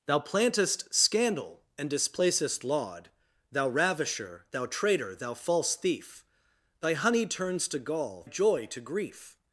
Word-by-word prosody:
Thou 145 +1 +4
plantest 200 +6 +1
scandal 220 0 +4 0.2
and 145 +1 -4
displacest 150 +2 +1
laud: 125 - -4 0.4
Thou 135 -1 +1
ravisher, 130 - -1
thou 125 -2 -4
traitor, 195 - 0
thou 120 +4 -8
false 170 +4 +1
thief, 335 -4 -4 0.5
Thy 165 0 +1
honey 230 +3 +3
turns 185 -1 -1
to 150 - -3
gall, 150 +4 -5
joy 440 +5 +1
to - - -9
grief! - - -7
160 Hz, 130 wpm, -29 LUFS, 140-205 Hz, 0.5 s, Thou